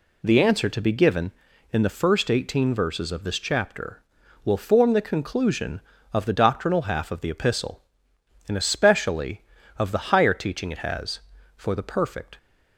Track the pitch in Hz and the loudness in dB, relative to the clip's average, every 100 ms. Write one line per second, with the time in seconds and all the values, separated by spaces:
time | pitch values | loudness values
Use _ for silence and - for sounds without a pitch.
0 | _ _ 110 117 208 214 101 - 104 117 | _ _ 4 4 6 2 -2 0 -2 4
1 | 170 90 90 _ _ _ _ 113 104 - | 2 2 -6 _ _ _ _ 0 0 0
2 | 175 202 - 123 - 139 131 110 82 - | 0 2 2 -2 0 -2 0 0 -2 -4
3 | 87 85 95 - - 139 98 - - - | -6 -6 -6 -8 -4 -4 -4 -10 -14 -14
4 | _ _ _ - - 101 - 220 240 220 | _ _ _ -8 -2 -2 4 4 6 2
5 | - 160 143 247 247 147 - 98 _ _ | 0 -4 -2 0 0 0 -6 -8 _ _
6 | _ 110 107 98 117 131 165 180 110 80 | _ -2 -2 4 4 2 -2 -2 -2 -6
7 | - 85 82 78 127 - - - _ _ | -6 -8 -8 -2 -2 -2 -8 -12 _ _
8 | _ _ _ _ - 101 - - 208 208 | _ _ _ _ -6 -4 -4 4 4 4
9 | - 80 67 101 _ _ - - 101 95 | 0 -4 -6 -10 _ _ -20 -6 -4 -2
10 | - 190 139 92 104 90 90 80 - - | 2 4 4 2 -4 -6 -8 -6 -6 -6
11 | - - - - - _ - 95 - - | -8 -14 -16 -20 -20 _ -4 -4 -4 -4
12 | 170 - - - _ _ _ | -4 -6 -14 -20 _ _ _